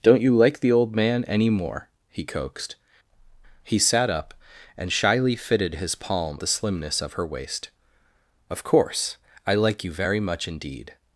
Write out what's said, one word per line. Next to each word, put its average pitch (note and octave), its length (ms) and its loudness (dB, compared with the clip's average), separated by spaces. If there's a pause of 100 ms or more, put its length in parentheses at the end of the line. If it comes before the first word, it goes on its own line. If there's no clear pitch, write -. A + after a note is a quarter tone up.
"Don't A2+ 180 8
you B2 140 4
like A#2 240 4
the B2 120 2
old A#2 240 2
man A#2+ 300 2
any A2 240 2
more?" E2+ 400 -2 (200)
he - 140 -8
coaxed. - 520 -8 (880)
He A2 160 0
sat A#2+ 300 2
up E2 240 -4 (440)
and F2+ 140 -6
shyly A#2+ 440 2
fitted G2 400 0
his E2 200 -6
palm E2 440 -4
the - 80 -8
slimness E2+ 540 -4
of D2 140 -10
her E2+ 120 -4
waist. C2+ 420 -10 (800)
"Of - 120 -8
course. - 540 0 (300)
I G2 80 2
like G#2+ 300 0
you F2+ 60 -6
very F#2+ 300 -2
much F2 280 -6
indeed." C#2+ 460 -12 (200)